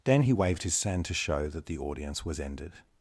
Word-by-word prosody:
Then 135 +2 +7
he 130 -2 +5
waved 90 -8 +3
his - - +2
sand 90 -4 +1
to - - -4
show 75 +1 0
that 80 0 -9
the 80 -2 -6
audience 70 0 -6
was - - -5
ended. 70 -2 -8
80 Hz, 240 wpm, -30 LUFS, 75-95 Hz, -, Then